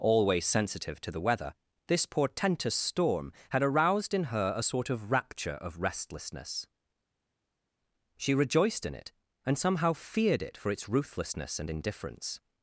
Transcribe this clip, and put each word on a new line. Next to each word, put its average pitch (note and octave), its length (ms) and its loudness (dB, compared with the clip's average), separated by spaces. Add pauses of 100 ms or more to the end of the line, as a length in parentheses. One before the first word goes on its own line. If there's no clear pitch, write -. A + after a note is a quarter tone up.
Always G2+ 460 6
sensitive F2+ 540 -2
to - 100 -6
the D#2 100 -4
weather, F2+ 320 0 (320)
this E3+ 220 0
portentous D#3 680 0
storm F2+ 580 0 (200)
had C3+ 100 2
aroused D#3+ 540 2
in F#3 100 0
her G#2+ 320 0
a A#2 60 -2
sort B2 280 -2
of A2 220 -2
rapture A#2+ 440 -2
of E2+ 240 -10
restlessness: - 880 -6 (1500)
she - 160 0
rejoiced D#3 520 2
in D2 80 -4
it, - 200 -14 (320)
and C#3 120 2
somehow E3+ 360 2
feared G3+ 480 0
it - 160 -10
for G2+ 140 -2
its - 180 -6
ruthlessness F#2+ 680 -2
and D#2 120 -4
indifference. D#2+ 680 -6 (220)